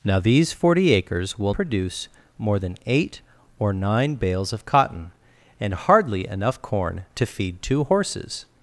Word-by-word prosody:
Now, 95 -2 +2
these 135 - +4
forty 175 +1 +4
acres 90 -1 -1
will 100 -1 -1
produce 100 - -3 0.3
more 105 -2 0
than 95 -2 -6
eight - - 0 0.4
or 105 -1 0
nine 110 +10 0
bales 95 -4 -2
of 110 -1 -7
cotton 90 -12 +2 0.5
and 100 -3 -3
hardly 100 - +4
enough 125 +7 -3
corn 95 -3 -4
to 125 - 0
feed 90 -3 -6
two 140 +3 0
horses. 195 +5 -1
105 Hz, 155 wpm, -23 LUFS, 95-135 Hz, 0.5 s, these